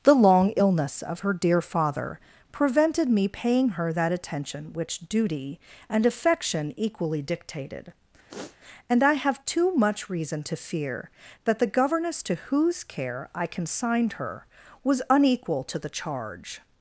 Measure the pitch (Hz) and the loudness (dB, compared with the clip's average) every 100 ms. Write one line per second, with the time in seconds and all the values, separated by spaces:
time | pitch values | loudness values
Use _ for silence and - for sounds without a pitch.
0 | - 285 202 185 190 - 196 170 139 - | 6 8 8 8 4 2 2 2 -2 -6
1 | - 170 202 180 170 170 - 170 156 139 | -8 -6 -4 0 2 2 2 0 0 -2
2 | 123 - - - _ - 285 254 320 330 | -8 -12 -18 -20 _ 0 2 4 2 2
3 | 285 214 196 - 233 247 262 175 165 160 | 2 2 2 -2 0 2 2 0 -4 -2
4 | 165 180 - 151 143 147 156 160 160 - | -2 -2 -4 -8 -8 -10 -10 -8 -8 -8
5 | 170 214 214 151 135 - - - - 214 | -4 -2 -2 -4 -8 -12 -18 -20 -4 0
6 | 233 - 330 339 - 165 147 - 214 - | 0 2 0 0 -2 -4 -4 -4 -6 -4
7 | 165 156 143 170 - 156 135 65 - - | -4 -4 -4 -8 -6 -12 -10 -12 -16 -20
8 | _ _ _ - - _ - - _ 240 | _ _ _ -14 -14 _ -20 -20 _ 4
9 | 277 294 277 254 - 339 359 349 208 208 | 4 4 0 -2 -4 0 2 4 2 0
10 | - 180 156 151 147 156 - 165 143 120 | -6 -6 -4 -6 -4 -8 -4 -4 -4 -6
11 | - _ - - - 220 233 254 269 330 | -10 _ -20 -4 -2 2 2 2 2 0
12 | 339 - - 175 - 277 330 349 - - | -2 -6 -4 -6 0 2 2 0 -10 -8
13 | 127 123 151 175 170 - 165 - 233 233 | -6 -8 -10 -6 -6 -4 -6 -4 -2 0
14 | 233 - 120 92 - - - - 254 269 | 0 -2 -8 -8 -16 -20 -20 -4 -2 0
15 | - 277 277 247 - 147 139 151 147 - | 4 4 6 2 -2 -4 -4 -8 -6 -8
16 | 165 135 107 87 - - _ _ | -8 -8 -8 -12 -14 -16 _ _